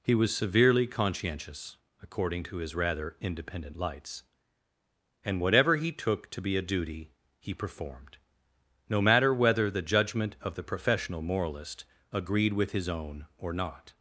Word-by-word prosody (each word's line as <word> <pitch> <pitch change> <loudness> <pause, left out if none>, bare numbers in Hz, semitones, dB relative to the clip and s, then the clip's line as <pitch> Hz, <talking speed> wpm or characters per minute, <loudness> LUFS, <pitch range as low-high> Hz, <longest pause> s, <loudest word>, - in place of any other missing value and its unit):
He 120 - +4
was 115 -2 +2
severely 120 +4 +5
conscientious, 100 - -4 0.2
according 85 -1 -4
to 90 - -9
his 80 -2 -6
rather 85 -2 -2
independent 85 -4 -8
lights, 80 -7 -7 1.0
and 95 -3 -2
whatever 130 - +6
he 165 +2 -2
took 110 - -3
to - - -8
be 95 0 -2
a 95 - +1
duty 80 -4 -5 0.3
he - - -8
performed, 70 +1 -10 0.7
no 105 -2 +1
matter 120 +6 +7
whether 115 -4 +4
the 100 -1 -2
judgment 105 +4 +1
of - - -6
the - - -7
professional 85 -3 -1
moralist 80 -4 -5 0.3
agreed 105 +2 +1
with 100 -1 0
his 95 -4 -3
own 75 -3 -7
or 85 -2 -6
not. 90 -4 -6
95 Hz, 150 wpm, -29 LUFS, 85-110 Hz, 1.0 s, matter